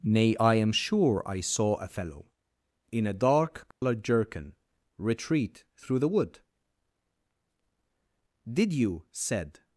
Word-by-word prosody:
Nay, 110 +1 +4
I 115 0 +6
am 110 0 +3
sure 205 - +3
I 95 -2 -5
saw 105 +4 +1
a 95 - -10
fellow, 80 -6 -10 0.6
in 115 -1 -1
a 105 - -1
dark 145 +11 +2
coloured 125 -4 -3
jerkin, 110 - -1 0.4
retreat 115 - -2
through 130 0 -2
the 145 - +3
wood." - - -1 2.1
"Did 200 - +2
you?" 105 - -1
said 75 - -4
110 Hz, 125 wpm, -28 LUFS, 100-130 Hz, 2.1 s, I